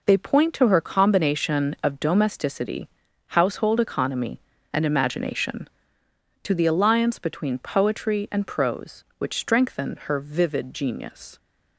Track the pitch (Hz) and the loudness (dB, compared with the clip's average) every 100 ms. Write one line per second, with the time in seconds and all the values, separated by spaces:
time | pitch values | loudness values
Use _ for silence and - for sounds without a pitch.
0 | - 196 - 277 330 - 240 180 - 190 | 4 2 4 2 2 2 4 4 2 2
1 | 196 196 151 147 - 147 143 - 151 139 | 4 4 2 0 0 0 0 0 -4 0
2 | 156 190 214 - 139 - 123 65 - _ | 2 2 2 0 -6 -4 -6 -6 -10 _
3 | _ _ _ - 185 - 214 226 226 - | _ _ _ 2 2 2 0 0 0 0
4 | 131 127 120 - _ _ _ - 156 147 | -2 -2 -4 -6 _ _ _ -2 2 2
5 | 135 - - - - - - _ _ _ | 0 -2 -6 -4 -6 -8 -14 _ _ _
6 | _ _ _ _ - 175 165 165 208 226 | _ _ _ _ -4 0 2 2 2 2
7 | 233 - 165 - 143 127 - - 208 214 | 0 -2 -6 -4 -4 -4 -2 2 2 0
8 | - 208 202 202 202 - 127 - - - | -2 -2 -2 -4 -4 0 0 -2 -10 -18
9 | _ _ - - - 233 254 - 135 - | _ _ -6 -6 0 2 2 -2 -6 -8
10 | - 143 143 151 170 147 127 - 139 110 | -4 -4 -2 -2 0 -2 -6 -4 -4 -4
11 | 57 - - - _ _ _ | -10 -12 -18 -18 _ _ _